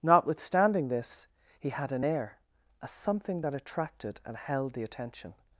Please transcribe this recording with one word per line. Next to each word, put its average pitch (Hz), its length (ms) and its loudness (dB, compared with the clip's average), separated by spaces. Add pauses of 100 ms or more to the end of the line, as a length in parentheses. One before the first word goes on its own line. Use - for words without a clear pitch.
Notwithstanding 170 840 6
this 120 400 -4 (320)
he 143 100 -2
had 139 220 -4
an 131 140 0
air 127 360 -2 (420)
a - 60 -6
something 202 540 -2
that 151 140 -2
attracted - 720 -6
and 113 100 -10
held 135 380 -4
the 120 100 -4
attention. 113 500 -10 (260)